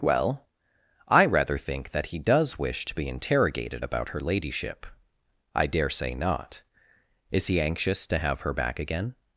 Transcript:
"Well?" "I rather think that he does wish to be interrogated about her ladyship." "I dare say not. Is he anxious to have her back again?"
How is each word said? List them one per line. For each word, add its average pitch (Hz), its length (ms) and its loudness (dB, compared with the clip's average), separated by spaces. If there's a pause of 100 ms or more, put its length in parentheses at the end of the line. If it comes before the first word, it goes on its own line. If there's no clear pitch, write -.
"Well?" 80 460 2 (600)
"I 170 180 6
rather 73 320 2
think 67 340 -6
that 73 160 -2
he 85 120 -6
does 135 380 2
wish 65 280 -2
to - 100 -6
be 73 120 -2
interrogated 65 800 0
about 60 260 -4
her - 120 -4
ladyship." 78 680 -2 (680)
"I 78 120 4
dare 73 220 2
say 64 260 0
not. 76 480 -4 (680)
Is - 160 2
he 87 140 2
anxious 82 460 0
to 85 120 0
have 73 240 -2
her 71 120 -2
back 64 260 -2
again?" 82 360 -4 (200)